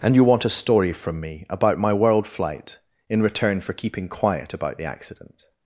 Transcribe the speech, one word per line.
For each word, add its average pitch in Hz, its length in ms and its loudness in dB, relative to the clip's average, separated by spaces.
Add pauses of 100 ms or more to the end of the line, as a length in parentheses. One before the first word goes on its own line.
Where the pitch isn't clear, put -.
"And 127 140 4
you 127 80 8
want 123 220 4
a 117 40 2
story 98 440 2
from 80 260 -8
me 80 300 -12
about 95 280 2
my 104 160 0
world 107 320 2
flight - 540 -8 (300)
in 110 120 0
return 104 400 0
for - 120 -8
keeping 98 340 -8
quiet 87 460 -2
about 71 240 -8
the 80 80 -10
accident." - 580 -12 (220)